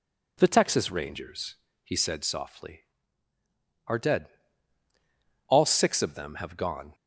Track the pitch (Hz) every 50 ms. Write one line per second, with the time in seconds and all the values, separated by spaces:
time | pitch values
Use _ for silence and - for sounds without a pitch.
0 | _ _ _ _ _ _ _ - 185 180 - 240 202 - - 131 - - 90 87
1 | 73 69 73 - 65 - - - - - - _ _ _ _ _ _ - 92 -
2 | - - 80 73 - - - 76 65 - - - - 78 82 - _ _ _ _
3 | _ _ _ _ _ _ _ _ _ _ _ _ _ _ _ _ _ - 117 117
4 | - 147 135 87 76 - _ _ _ _ _ _ _ _ _ _ _ _ _ _
5 | _ _ _ _ _ _ _ _ _ - 131 143 156 - - - - 170 - -
6 | - 82 - 78 71 73 76 76 90 85 87 87 92 87 78 67 71 73 78 _
7 | _